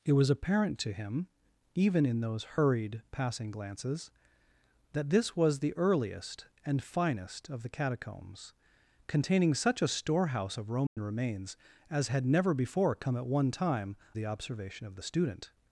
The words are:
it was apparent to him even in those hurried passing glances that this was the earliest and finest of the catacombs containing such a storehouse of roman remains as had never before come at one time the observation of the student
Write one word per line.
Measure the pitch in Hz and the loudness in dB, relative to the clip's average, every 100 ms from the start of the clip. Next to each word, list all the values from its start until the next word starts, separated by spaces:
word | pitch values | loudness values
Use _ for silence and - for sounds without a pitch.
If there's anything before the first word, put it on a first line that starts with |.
it | - | 4
was | 139 135 | 4 6
apparent | 139 - 208 208 - | 2 2 2 2 -2
to | - | -6
him | 92 104 127 185 _ _ _ _ | -6 -6 -6 -6 _ _ _ _
even | - 202 175 | 0 2 4
in | 139 117 | 2 2
those | 113 110 - | -2 -4 -4
hurried | - 147 120 107 110 _ | 2 4 4 -2 -8 _
passing | - 127 - 107 | -4 -4 -4 -8
glances | 104 101 101 123 156 - _ _ _ _ _ _ _ _ | -6 -8 -6 -6 -6 -8 _ _ _ _ _ _ _ _
that | 147 143 | -6 2
this | 196 233 | 2 2
was | - 160 139 | 4 4 4
the | 147 - | 0 2
earliest | 180 175 104 92 - - - _ | 2 4 0 -6 -10 -14 -18 _
and | - 139 | -2 -2
finest | - 175 175 110 92 - - | 0 0 0 0 -6 -12 -10
of | 135 | -8
the | 120 | -8
catacombs | - 139 120 - 92 90 98 - _ _ _ _ _ - | -4 -2 -2 -8 -12 -14 -16 -18 _ _ _ _ _ -2
containing | 151 135 190 170 | 0 4 4 6
such | 139 233 247 | 4 2 2
a | 151 | 0
storehouse | - - 160 180 123 98 - | -2 0 2 2 0 -4 -6
of | 104 | -4
roman | 123 139 - | -2 -2 -2
remains | 104 110 127 101 95 - - _ _ | -4 -2 -2 -4 -8 -14 -20 _ _
as | 147 127 | -2 0
had | 135 | 0
never | 127 160 185 | 4 4 4
before | 139 123 180 185 | 2 0 2 2
come | - 135 123 | 2 -2 -2
at | 123 | 0
one | 143 135 | 2 2
time | - 180 120 98 98 - | 2 0 0 -4 -10 -10
the | 110 110 | -6 -4
observation | 107 - 110 95 - 107 | -6 -6 -8 -8 -10 -12
of | 95 | -10
the | |
student | - 165 160 85 - _ _ | -4 0 0 -2 -14 _ _